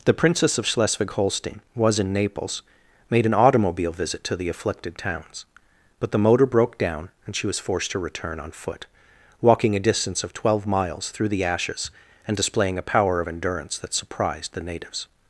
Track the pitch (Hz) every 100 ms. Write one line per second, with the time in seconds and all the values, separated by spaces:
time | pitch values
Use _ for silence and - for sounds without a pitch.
0 | - - 165 175 156 - - - 107 -
1 | 98 - 98 - - - _ 120 110 107
2 | 95 98 101 - - - _ _ _ _
3 | _ 117 110 104 123 131 98 87 85 82
4 | 82 82 - 90 87 82 107 92 87 -
5 | 101 82 - - - _ _ _ _ _
6 | 117 110 107 123 131 117 120 - 92 78
7 | 90 _ - 104 104 - - 90 - 101
8 | 82 - 85 80 76 - - - - _
9 | _ _ _ _ 117 113 110 101 104 101
10 | - 90 - - 113 107 104 95 90 76
11 | - - 107 101 90 87 - - - -
12 | _ _ - 104 - 117 98 92 - 117
13 | 98 90 82 85 90 87 - - - -
14 | - - 95 76 - 90 85 85 - -
15 | - _